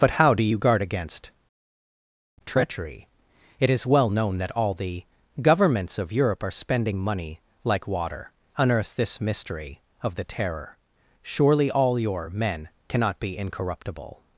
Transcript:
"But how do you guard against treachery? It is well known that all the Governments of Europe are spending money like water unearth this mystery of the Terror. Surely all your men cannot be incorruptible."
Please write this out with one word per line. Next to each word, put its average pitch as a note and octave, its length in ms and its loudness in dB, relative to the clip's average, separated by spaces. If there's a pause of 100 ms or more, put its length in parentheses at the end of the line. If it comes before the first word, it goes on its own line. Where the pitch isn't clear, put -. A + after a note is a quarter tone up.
"But C3 160 4
how D3+ 160 6
do G#2 80 2
you A2 160 2
guard A2+ 240 4
against F2+ 480 -6 (1160)
treachery? - 600 -2 (520)
It C3 100 4
is C3 160 0
well B2+ 240 4
known G2+ 300 0
that F#2 140 -4
all G#2+ 200 0
the F2+ 320 -8 (340)
Governments C#3+ 600 4
of F2 120 -4
Europe A#2 300 0
are G2 80 -4
spending A2 480 -2
money F#2+ 420 -4 (240)
like G#2 240 0
water E2+ 440 -6 (260)
unearth B2 380 2
this - 260 -2
mystery D#2 600 -4 (180)
of G2 140 -4
the F#2 80 -6
Terror. E2+ 560 -6 (420)
Surely D3 480 2
all B2+ 300 2
your F#2 300 -2
men F2+ 400 -4 (180)
cannot A2+ 320 0
be F#2+ 180 -4
incorruptible." F2+ 840 -8 (160)